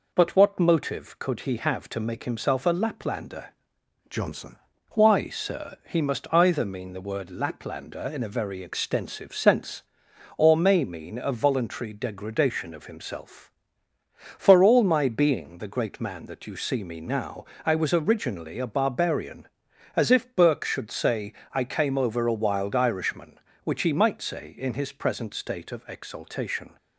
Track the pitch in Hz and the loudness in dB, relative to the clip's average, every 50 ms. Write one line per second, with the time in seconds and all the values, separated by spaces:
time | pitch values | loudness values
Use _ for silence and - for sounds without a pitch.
0 | _ _ _ - 170 - - 190 202 202 - - 175 165 170 151 - - 98 80 | _ _ _ 2 2 4 6 6 6 6 6 2 4 4 4 4 2 -4 -8 -8
1 | - - - _ - - 123 98 - 139 123 107 - 156 131 92 - - - 117 | -10 -14 -14 _ -4 -4 -4 -2 -2 -4 -4 -2 -2 -2 -2 -2 -6 -6 -6 -4
2 | 110 117 117 113 - 131 117 110 - 147 135 131 - 175 170 175 208 220 - _ | -4 -4 -6 -6 -6 -6 -6 -2 0 0 0 2 0 0 0 0 -2 -4 -4 _
3 | - 135 104 82 71 71 - 76 - - _ _ _ _ _ _ _ _ _ _ | -6 -6 -6 -6 -8 -10 -12 -12 -12 -14 _ _ _ _ _ _ _ _ _ _
4 | _ _ - 113 95 80 76 - - - - _ _ _ _ _ _ _ - 220 | _ _ -6 -4 -4 -4 -6 -10 -14 -16 -18 _ _ _ _ _ _ _ 2 4
5 | 214 220 208 143 92 - - - - - - - - - - _ _ - - 165 | 6 6 6 4 0 -4 -8 -10 -8 -8 -8 -8 -8 -12 -14 _ _ -4 -2 0
6 | 151 139 139 - - - - 170 180 185 165 139 117 101 95 92 92 92 92 92 | 0 0 -2 -4 -4 2 4 4 4 4 4 0 -2 -4 -4 -8 -8 -8 -10 -8
7 | 90 98 98 98 95 87 90 98 135 151 - _ - 110 80 71 71 - - 87 | -6 -4 -6 -6 -6 -8 -6 -4 -4 -4 -6 _ -8 -8 -8 -8 -10 -10 -10 -8
8 | 92 135 156 139 117 104 104 120 107 98 98 92 90 85 - - - - - 117 | -6 -6 -4 -4 -6 -4 -2 -4 -4 -4 -6 -8 -10 -8 -8 -8 -4 -2 -4 -4
9 | 95 82 - - - 71 - - - 208 165 123 - - - - _ _ _ _ | -4 -6 -10 -14 -14 -12 -12 2 4 4 4 4 -4 -10 -16 -16 _ _ _ _
10 | _ _ _ - - - - - 156 160 160 160 170 190 202 180 139 95 85 82 | _ _ _ -20 -20 -16 0 4 6 6 6 6 4 4 4 4 0 -2 -6 -10
11 | 80 87 104 123 - 139 127 113 123 143 135 135 120 107 - - 120 107 107 104 | -10 -8 -8 -4 -4 -4 -2 2 2 2 2 2 -2 -2 -4 -8 -8 -8 -6 -6
12 | - 113 101 95 101 110 110 - 147 131 - - - 82 80 76 - - 82 78 | -6 -6 -6 -6 -8 -4 0 2 2 2 0 -4 -8 -8 -12 -12 -12 -14 -14 -12
13 | - - - 71 - - - - - _ _ _ _ _ _ _ _ _ _ _ | -10 -10 -10 -10 -12 -14 -20 -20 -20 _ _ _ _ _ _ _ _ _ _ _
14 | _ _ _ _ - - - _ - - 190 180 185 208 247 254 214 185 165 151 | _ _ _ _ -20 -20 -20 _ 8 8 10 10 10 8 8 6 6 4 2 2
15 | 147 131 113 110 147 147 131 90 73 73 85 87 107 98 - 127 117 107 - - | 2 0 2 2 2 2 2 0 -2 -10 -12 -10 -10 -6 -4 -4 -4 -4 -4 -6
16 | 117 101 95 85 - - 87 _ - 113 95 - - - 139 113 98 85 82 82 | -8 -6 -6 -10 -10 -12 -12 _ -10 -12 -10 -8 -4 -4 -4 -4 -4 -8 -10 -10
17 | 80 92 139 131 98 78 - - - - - - - 160 160 160 160 139 175 165 | -6 -4 -4 -4 -4 -6 -10 -14 -16 -16 -20 -6 -2 0 0 0 2 0 0 0
18 | 151 175 226 208 - 131 101 85 82 80 85 113 127 117 _ 139 135 135 127 123 | 2 2 0 0 0 -6 -6 -6 -8 -8 -6 -6 -8 -4 _ 0 0 0 0 0
19 | 170 175 156 117 78 71 76 87 - - _ _ _ _ _ _ - - _ 165 | 0 0 0 -2 -4 -6 -12 -16 -18 -20 _ _ _ _ _ _ -20 -4 _ 0
20 | 147 127 254 247 - _ _ - 175 165 147 - - - - 135 113 - - - | 4 6 4 4 4 _ _ 6 6 6 6 2 -4 -4 -4 -4 -6 -6 -8 -2
21 | - 135 120 110 104 104 _ - - _ - 135 131 131 - - 151 143 135 135 | 0 0 0 0 -4 -8 _ -16 -20 _ -4 -4 -4 -2 0 0 0 2 2 2
22 | 131 117 107 120 120 120 117 107 110 104 101 98 98 101 113 123 127 123 104 92 | 0 0 0 0 0 0 0 2 2 2 2 0 -2 0 2 2 2 2 0 0
23 | 90 - - - 78 - - _ _ _ _ _ _ 180 - - - 175 143 156 | -2 -4 -4 -6 -16 -18 -20 _ _ _ _ _ _ -4 -4 0 0 0 2 2
24 | 214 226 - - - - - - - 78 - - 131 131 110 123 143 - - _ | 2 0 0 -4 -10 -10 -8 -10 -12 -14 -12 -6 -6 -4 -2 -4 -6 -6 -8 _
25 | - 135 104 - 117 104 - - - - 101 87 87 - 120 113 _ - 98 - | -2 -2 -2 -2 -8 -6 -8 -8 -6 -6 -6 -6 -6 -10 -12 -12 _ -12 -14 -12
26 | - - - 80 80 - - - 120 101 - - - 73 - _ _ _ _ | -12 -12 -12 -12 -12 -8 -6 -6 -4 -4 -6 -8 -8 -12 -20 _ _ _ _